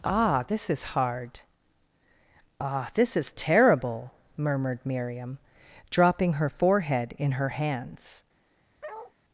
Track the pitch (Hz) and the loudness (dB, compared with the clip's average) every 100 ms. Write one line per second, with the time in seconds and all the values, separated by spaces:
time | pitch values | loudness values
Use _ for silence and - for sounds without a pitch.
0 | 175 196 220 135 123 220 - 147 - 143 | -2 0 2 0 0 -4 -2 -4 -2 -2
1 | 123 123 120 - _ _ _ _ _ _ | -2 -4 -10 -16 _ _ _ _ _ _
2 | _ _ _ _ _ _ 139 135 123 - | _ _ _ _ _ _ -4 -4 -2 0
3 | - 170 143 - - 175 247 143 123 117 | 2 0 -4 -6 2 6 6 4 0 -6
4 | 123 _ _ - 147 139 131 123 135 127 | -12 _ _ -4 -2 0 -2 -4 -4 -4
5 | 123 123 123 135 _ _ - - _ - | -4 -8 -10 -14 _ _ -20 -20 _ 4
6 | 175 - 180 147 147 - 180 202 151 127 | 4 4 0 2 -2 2 4 4 2 -2
7 | 120 - 143 131 139 131 151 127 135 160 | -2 -2 -2 0 -2 -2 -4 -4 -8 -14
8 | - - _ _ _ _ _ _ 605 427 | -14 -16 _ _ _ _ _ _ -14 -14
9 | 480 _ _ | -16 _ _